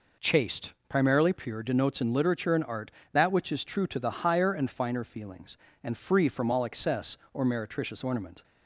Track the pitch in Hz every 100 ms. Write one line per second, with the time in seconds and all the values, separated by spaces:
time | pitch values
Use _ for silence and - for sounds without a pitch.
0 | _ _ - 160 107 - - _ _ 139
1 | 135 139 165 190 131 110 113 127 139 -
2 | 120 127 160 175 180 165 131 110 107 -
3 | - 143 175 190 - 147 - - 190 131
4 | 120 - 170 170 185 185 131 - 123 123
5 | 113 110 104 92 98 - - _ - 117
6 | - 190 151 - 120 123 120 - 170 120
7 | - - _ 143 127 120 107 - 123 110
8 | 127 123 87 85 _ _